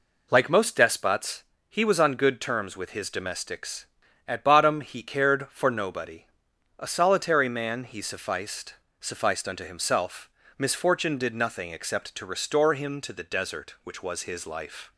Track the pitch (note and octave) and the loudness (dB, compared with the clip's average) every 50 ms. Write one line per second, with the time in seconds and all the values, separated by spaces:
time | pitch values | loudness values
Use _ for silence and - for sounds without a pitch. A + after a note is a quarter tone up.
0 | _ _ _ _ _ _ B2+ B2+ B2+ - D#3+ G3+ A3+ - - - A#2+ A#2 - - | _ _ _ _ _ _ 6 6 6 6 4 4 4 4 6 6 6 6 6 0
1 | - G2 G2 A2 - - - - _ _ _ _ _ _ - G#3 A3+ G#3+ F#3+ D#3 | 0 0 0 0 -2 -8 -10 -10 _ _ _ _ _ _ -2 0 2 2 4 4
2 | D#3+ D3 C3+ A#2 C#3 C3+ B2+ A2+ - - B2 A2 G2+ F#2+ F2+ G2 F2+ - - A2 | 4 4 4 2 2 2 2 0 -6 -4 -2 -2 -4 -4 -8 -10 -10 -6 -6 -8
3 | F#2+ - - G2+ F#2 F#2 F2 - - - F2+ - - - - - - _ _ _ | -8 -6 -6 -6 -6 -4 -6 -6 -8 -8 -10 -10 -8 -10 -10 -12 -14 _ _ _
4 | _ _ _ _ _ - A#2+ A#2 _ C#3+ D3 D3+ D3+ D3+ D3+ D3+ C3+ - - A#2+ | _ _ _ _ _ -8 -8 0 _ 6 8 8 8 6 2 0 -8 -10 -12 -12
5 | - - - C#3 C#3 C#3 C#3 C3+ C#3 - _ - - C3 A#2+ A2 G2+ F#2+ F2 F2 | -10 -6 -2 2 4 4 2 2 -2 -12 _ 0 0 2 2 2 -4 -4 -4 -6
6 | E2 D#2+ D#2+ E2 _ _ _ _ _ _ _ _ _ _ _ - - - - - | -8 -8 -12 -18 _ _ _ _ _ _ _ _ _ _ _ -12 -8 -6 2 4
7 | F3 F#3+ G3 F#3 - E3+ D#3+ D3 C3+ B2+ A#2+ A#2 A2+ A2+ A#2 B2 B2+ A#2 - G#2 | 6 6 6 4 4 2 4 4 4 2 0 -4 -4 -4 -4 -6 -8 -10 -10 -8
8 | G2 - - F#2 - - F#2+ F2+ - - - - - - - _ _ _ _ _ | -8 -8 -8 -8 -4 -4 -4 -4 -4 -8 -10 -10 -12 -14 -20 _ _ _ _ _
9 | - - A#2 - - G#2 F#2+ - - - F#2 F2+ F#2 E2+ F2+ E2+ - - C3 G2+ | -10 -10 -6 0 0 0 0 0 -4 -6 -8 -8 -10 -12 -8 -6 0 2 2 2
10 | F2+ F#2 - - - _ _ _ _ - _ - C3+ C3 - - - F3+ F3+ F3 | 2 -2 -8 -16 -18 _ _ _ _ -20 _ -4 -2 -2 -2 2 2 2 2 2
11 | - E3 D3 B2+ B2+ A#2+ A2+ A#2 A#2 A2+ - - F2+ E2+ E2 D#2+ - - A2+ G2+ | 0 -2 -2 -2 -2 -4 0 -2 -2 -2 -2 -8 -8 -8 -8 -8 -6 -4 -4 -4
12 | - - _ - G#2+ F#2 F2+ - - - - D3 D3+ D#3 D#3+ C3 D3 C#3+ C#3+ C#3+ | -4 -6 _ -12 -10 -8 -8 -8 -6 0 2 4 4 4 2 0 -4 -8 -8 -8
13 | - - G#2 F2 E2+ _ - F#2+ F#2+ F2 - D2+ C#2+ - - _ _ F2+ - - | -10 -10 -10 -12 -10 _ -4 -4 -4 -4 -6 -10 -12 -14 -20 _ _ -14 -14 -8
14 | - F2+ F2 E2+ - - F2+ F2 - E2 D#2 D#2+ D#2 - - - - - _ | -8 -6 -6 -6 -6 -8 -8 -8 -8 -8 -8 -8 -10 -10 -14 -16 -18 -18 _